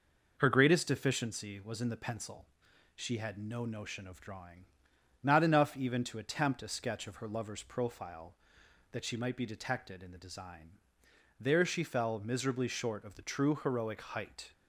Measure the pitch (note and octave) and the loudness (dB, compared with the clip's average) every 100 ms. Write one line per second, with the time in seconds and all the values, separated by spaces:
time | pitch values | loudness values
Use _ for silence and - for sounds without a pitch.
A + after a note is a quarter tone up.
0 | _ _ _ _ C3+ B2 C#3+ E3+ - C3 | _ _ _ _ 6 8 8 6 4 0
1 | C#3 B2 A#2 - G#2 G2 G2+ A2 A#2+ A2 | 2 0 -4 -6 -8 -10 -10 -4 -2 -2
2 | - A2+ - - - _ _ _ _ - | -6 -6 -8 -14 -18 _ _ _ _ -12
3 | - A2+ A2 G2 G#2+ A#2+ A#2 A2 G2+ - | -4 -4 -4 -6 -6 -4 -4 -6 -8 -10
4 | F#2+ F2 - F#2+ F2 F2 F#2+ _ _ _ | -12 -14 -12 -12 -14 -18 -20 _ _ _
5 | _ _ C3+ D3+ E3 D3+ C#3+ C3+ C3 B2 | _ _ 6 8 8 8 6 2 0 0
6 | A#2+ A2 G#2 - D3 B2+ G#2+ - B2 G#2+ | -2 -6 -8 0 0 0 -6 -4 -4 -4
7 | - - A2+ G#2+ G#2+ G2+ - - A#2+ - | -8 -10 -6 -4 -4 -10 -6 -2 -2 -2
8 | F2+ E2 E2+ _ _ - - _ _ A#2+ | -12 -10 -14 _ _ -20 -20 _ _ -6
9 | - A2+ B2 B2 A#2+ G#2+ - B2 - F#2 | -4 -2 -2 -2 -6 -4 -2 -2 -4 -14
10 | F#2 F2+ F#2 G2 F#2 E2+ E2 F2 _ _ | -14 -14 -12 -12 -12 -14 -18 -20 _ _
11 | _ _ _ _ A#2 D#3+ F3+ - D#3+ B2+ | _ _ _ _ 4 4 4 0 -2 0
12 | A2+ A2 G#2 B2 C3 B2+ B2 - A#2+ G#2 | 0 -2 -2 0 0 0 -2 0 -2 -4
13 | G#2 - - - C#3+ D3 C#3+ B2 A2 G#2 | -10 -12 -8 2 2 4 0 0 -2 -6
14 | - A2+ G#2 - - _ | -6 -8 -8 -12 -16 _